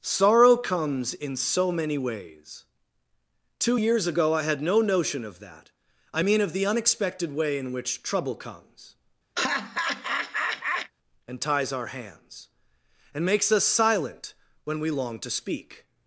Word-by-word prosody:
"Sorrow 235 +5 +7
comes 150 - -2
in 140 -3 -7
so 180 +8 +1
many 155 -4 -2
ways. 90 - -8 0.9
Two 240 +1 +2
years 225 -4 +2
ago 160 -2 +1
I 160 -1 +1
had 150 -2 -1
no 190 +8 +3
notion 175 - 0
of 100 -3 -14
that, 85 -6 -19 0.4
I 165 - +1
mean 205 +5 +3
of 205 - -1
the 195 +1 -1
unexpected 200 -6 +1
way 150 -1 -1
in 130 -2 -6
which 125 -1 -4
trouble - - -2
comes, - - -17 2.3
and 125 -1 -11
ties 140 -2 0
our 125 -2 -4
hands, 120 -7 -13 0.7
and 160 +4 -3
makes 205 +2 +3
us 215 -2 +5
silent 220 -6 +2 0.3
when 155 0 -4
we 160 +1 -1
long 125 -6 -4
to - - -8
speak. - - -6
155 Hz, 140 wpm, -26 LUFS, 130-200 Hz, 2.3 s, Sorrow